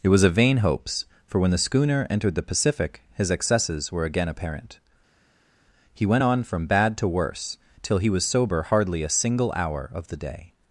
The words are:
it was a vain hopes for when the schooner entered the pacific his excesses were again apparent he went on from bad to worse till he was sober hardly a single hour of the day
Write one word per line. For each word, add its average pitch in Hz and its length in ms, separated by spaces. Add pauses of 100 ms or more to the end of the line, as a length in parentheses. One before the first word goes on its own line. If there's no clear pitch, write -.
it 98 60
was 95 140
a 98 60
vain 120 280
hopes - 480 (220)
for 101 120
when 92 120
the 90 60
schooner 139 520
entered 104 260
the 85 60
pacific - 600 (100)
his 98 160
excesses 87 640
were 85 140
again 85 220
apparent 78 520 (1120)
he - 120
went 113 180
on 123 200
from 82 240
bad 107 320
to 104 100
worse 85 500 (240)
till 101 160
he 107 120
was 92 140
sober 101 400
hardly 92 400
a 78 60
single 123 460
hour 76 380
of 87 140
the - 80
day 76 380 (160)